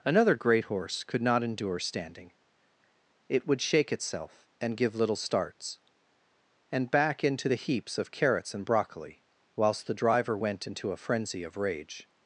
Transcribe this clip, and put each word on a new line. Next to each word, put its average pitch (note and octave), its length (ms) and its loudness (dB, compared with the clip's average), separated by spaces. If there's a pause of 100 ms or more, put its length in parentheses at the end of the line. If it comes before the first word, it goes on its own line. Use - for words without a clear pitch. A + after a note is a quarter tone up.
Another F#3 320 4
great A2+ 300 4
horse - 380 -6
could - 180 -2
not A#2+ 220 4
endure G#2 360 -4
standing. F2 540 -8 (960)
It C3 160 0
would C#3 160 2
shake - 300 2
itself - 560 -8 (120)
and A#2 180 -2
give A2+ 180 2
little A2 200 2
starts, - 640 -4 (920)
and C3 200 -2
back D3 320 2
into C#3 240 0
the B2+ 80 2
heaps - 420 -4
of G#2 140 -6
carrots A#2 420 0
and G2+ 100 -6
broccoli, F#2+ 600 -2 (320)
whilst G#2+ 300 2
the A2+ 80 -2
driver A#2 440 2
went G2+ 320 -2
into G#2 240 -4
a E2+ 60 -4
frenzy A2 460 -2
of E2 140 -10
rage. F#2 520 -6 (160)